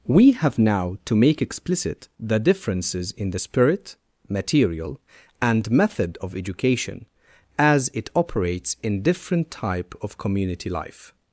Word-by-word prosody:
We 245 +10 +9
have 160 - -1
now 100 -5 +2
to 115 - 0
make 135 +8 +5
explicit 180 -1 -3
the 110 -1 0
differences 95 - 0
in 100 -4 -5
the 90 - -4
spirit, 135 - +1 0.3
material, 95 - 0 0.4
and 115 -2 +1
method 125 - +2
of 90 -1 -9
education 100 +7 -2 0.5
as 145 -3 +5
it 110 - -6
operates 90 - -1
in 100 -3 -2
different 175 - 0
type 90 -1 -5
of 105 - -9
community 95 -4 -3
life. - - -9
110 Hz, 130 wpm, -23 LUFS, 95-150 Hz, 0.5 s, We